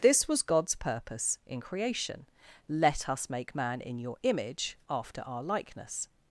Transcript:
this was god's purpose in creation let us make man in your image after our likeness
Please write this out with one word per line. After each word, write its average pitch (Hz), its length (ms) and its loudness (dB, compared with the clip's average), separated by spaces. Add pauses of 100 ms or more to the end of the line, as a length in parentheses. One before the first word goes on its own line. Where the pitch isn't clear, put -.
this 269 260 8
was 302 140 2
god's 165 320 2
purpose - 720 -4
in 127 160 -8
creation - 640 -4 (420)
let 151 400 4
us - 220 -2
make 123 240 -6
man 123 280 -2
in 123 180 -8
your 120 240 -8
image 151 540 -2 (120)
after 127 320 -4
our 123 220 -8
likeness - 680 -6 (200)